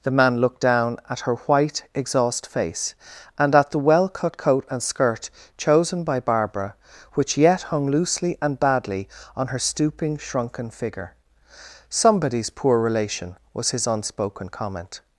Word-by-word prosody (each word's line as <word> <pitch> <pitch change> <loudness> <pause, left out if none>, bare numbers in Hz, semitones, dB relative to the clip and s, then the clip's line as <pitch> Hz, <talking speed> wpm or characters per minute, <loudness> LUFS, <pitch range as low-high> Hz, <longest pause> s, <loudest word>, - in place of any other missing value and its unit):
The 135 - -1
man 130 -2 +4
looked 125 0 0
down 120 -2 +2
at 125 - -5
her 120 -2 -1
white, 145 +3 +1
exhaust 125 -3 0
face, - - -3 0.4
and 145 0 +2
at 145 0 +6
the 155 - 0
well 160 +6 +5
cut 170 -3 -5
coat 135 -2 +2
and 130 -3 -5
skirt 115 -2 0 0.3
chosen 170 +3 +3
by 135 -6 -1
Barbara, 105 -4 -2 0.4
which 145 -1 0
yet 170 +5 +5
hung 145 -4 -2
loosely 175 +3 0
and 145 -3 -1
badly 105 -9 0 0.3
on 130 0 -3
her 130 0 -5
stooping, 150 +1 -1
shrunken 125 -3 -5
figure. - - -9 0.7
"Somebody's 145 - +3
poor 125 -4 +2
relation," 105 -5 -2 0.2
was 120 - 0
his 125 -3 0
unspoken 105 -3 -4
comment. 95 -3 -9
130 Hz, 150 wpm, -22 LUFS, 115-150 Hz, 0.7 s, at